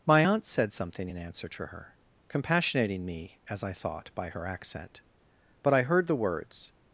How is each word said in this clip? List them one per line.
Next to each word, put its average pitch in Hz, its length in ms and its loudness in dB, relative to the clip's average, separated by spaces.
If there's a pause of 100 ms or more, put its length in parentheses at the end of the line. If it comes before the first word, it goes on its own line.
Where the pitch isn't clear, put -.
My 156 220 8
aunt 214 200 2
said 110 280 0
something 90 380 -4
in 87 100 -8
answer 85 320 -8
to - 180 -8
her, - 320 -16 (300)
compassionating 131 760 0
me, 82 440 -8
as 101 140 -6
I 98 100 -4
thought, - 420 -8
by 90 140 -6
her 85 160 -8
accent: - 560 -8 (640)
but 139 100 6
I 131 100 6
heard 170 240 4
the 165 80 2
words. 95 580 -2 (200)